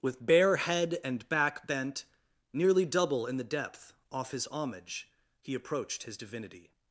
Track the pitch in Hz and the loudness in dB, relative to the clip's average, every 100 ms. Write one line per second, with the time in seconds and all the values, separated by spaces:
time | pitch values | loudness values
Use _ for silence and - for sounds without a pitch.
0 | 131 123 117 165 190 175 - 175 170 170 | -2 -2 6 6 8 4 2 0 0 -2
1 | 135 123 - 156 147 - - 139 135 139 | -4 -4 0 2 2 0 -4 -4 -2 -8
2 | - _ _ _ _ 139 185 185 175 180 | -14 _ _ _ _ 2 4 4 4 2
3 | 175 135 117 131 113 147 120 - - _ | 2 2 0 -4 -2 -4 -4 -12 -20 _
4 | _ 135 127 127 - 147 143 92 87 - | _ -8 -6 -6 -6 -4 -6 -6 -10 -12
5 | - _ _ _ - 127 - 147 104 - | -12 _ _ _ -8 -8 -4 -4 -4 -8
6 | - 101 107 113 101 90 82 _ _ | -10 -12 -12 -12 -12 -16 -20 _ _